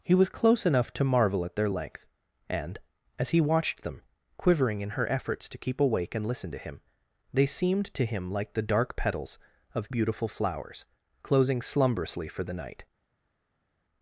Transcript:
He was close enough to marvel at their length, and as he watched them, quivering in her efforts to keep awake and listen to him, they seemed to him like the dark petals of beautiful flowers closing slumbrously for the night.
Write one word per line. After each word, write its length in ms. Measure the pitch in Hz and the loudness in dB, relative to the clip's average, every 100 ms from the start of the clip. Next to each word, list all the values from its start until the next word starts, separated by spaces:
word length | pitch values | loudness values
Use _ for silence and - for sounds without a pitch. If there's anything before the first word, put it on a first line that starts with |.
He 120 | - | 4
was 140 | 185 190 | 4 4
close 360 | - 226 240 | 4 4 6
enough 260 | 175 135 - | 4 2 2
to 100 | - | 0
marvel 420 | 139 127 104 95 | 2 4 4 2
at 100 | 90 | -2
their 140 | - 104 | 0 0
length, 380 | 92 76 - _ _ _ _ _ | 0 -6 -12 _ _ _ _ _
and 300 | 87 76 95 _ _ _ - | -6 -4 -10 _ _ _ -6
as 120 | 135 | 0
he 100 | 165 | 2
watched 420 | 147 160 - - | 2 2 0 -6
them, 200 | - 67 _ _ _ - | -10 -10 _ _ _ 0
quivering 420 | 180 165 123 104 | 2 4 2 0
in 100 | 101 | -4
her 200 | - 117 | -4 -2
efforts 360 | 127 - - - | -2 -4 -6 -8
to 80 | - | -8
keep 220 | - 127 | -6 0
awake 340 | 139 104 87 | 2 2 -2
and 120 | 110 107 | -2 -2
listen 240 | 123 87 | -4 -6
to 60 | 71 | -8
him, 220 | 78 71 _ _ _ _ _ | -10 -14 _ _ _ _ _
they 120 | 123 139 | 0 0
seemed 480 | - 180 196 196 | 2 0 0 -2
to 120 | - 113 | -4 -2
him 260 | 107 90 | -2 -4
like 220 | 101 104 | -4 -2
the 80 | - | -4
dark 340 | 107 107 127 - | 0 0 0 -2
petals 420 | 113 82 69 - _ _ _ | -2 -2 -8 -12 _ _ _
of 180 | 120 107 | -8 -4
beautiful 400 | 120 110 - 110 | 0 0 0 -6
flowers 580 | - 101 76 - - - _ _ _ | -2 -4 -4 -10 -14 -20 _ _ _
closing 380 | - 135 131 127 | 2 4 4 0
slumbrously 720 | - 143 131 107 80 - 80 | 0 2 2 2 -2 -6 -6
for 140 | - | -6
the 100 | 90 | -6
night. 320 | 90 65 - - _ _ _ _ _ _ _ _ _ _ _ | -6 -8 -12 -20 _ _ _ _ _ _ _ _ _ _ _